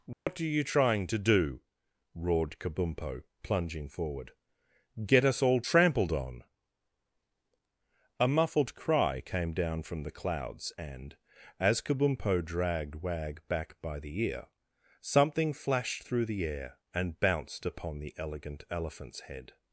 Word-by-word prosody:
"What 165 +8 -7
are 160 -1 -1
you 150 -1 +2
trying 125 -8 +3
to 110 +2 -1
do?" 90 - +4 0.5
roared 80 -2 0
Kabumpo, 85 -1 -4 0.2
plunging 80 -3 -2
forward. 70 -4 -6 0.7
"Get 130 +4 +8
us 135 0 +3
all 125 -1 +5
trampled 135 - +5
on?" 65 -4 -5 1.7
A 125 - +4
muffled 150 -1 +2
cry 150 - +2
came 85 +4 -3
down 80 -2 -2
from 80 -2 -7
the 75 - -10
clouds - - -4
and, 70 -3 -11 0.4
as - - +4
Kabumpo 130 -10 +1
dragged 85 -3 -2
Wag 80 -2 -5
back 80 - -3
by 75 -3 -6
the 75 +8 -6
ear, 115 - -2 0.5
something 150 +2 +4
flashed 130 -3 -1
through 120 -2 0
the 105 -6 -3
air 70 -4 -7
and 90 -2 -3
bounced - - +1
upon 80 -3 -6
the 75 0 -10
Elegant 75 -1 -8
Elephant's 85 -2 -7
head. 65 -1 -13
85 Hz, 135 wpm, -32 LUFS, 75-125 Hz, 1.7 s, Get